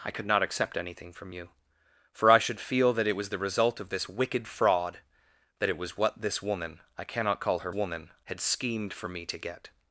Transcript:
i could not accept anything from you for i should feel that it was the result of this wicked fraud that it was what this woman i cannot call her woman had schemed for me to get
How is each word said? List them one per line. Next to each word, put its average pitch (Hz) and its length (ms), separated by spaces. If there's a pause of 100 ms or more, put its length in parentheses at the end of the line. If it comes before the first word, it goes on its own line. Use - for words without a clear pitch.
i - 60
could 107 140
not 104 180
accept - 340
anything 87 340
from 92 220
you 87 180 (600)
for 110 180
i 113 80
should 113 220
feel 127 340
that 110 140
it 101 80
was 101 140
the 101 80
result 113 420
of 95 100
this 95 180
wicked 113 380
fraud 87 520 (600)
that 101 120
it 82 80
was 87 180
what 110 240
this 107 220
woman 85 380 (180)
i 90 60
cannot 107 360
call 90 200
her 90 120
woman 87 380 (160)
had 87 140
schemed 110 540
for - 140
me 87 180
to 85 120
get 85 320 (200)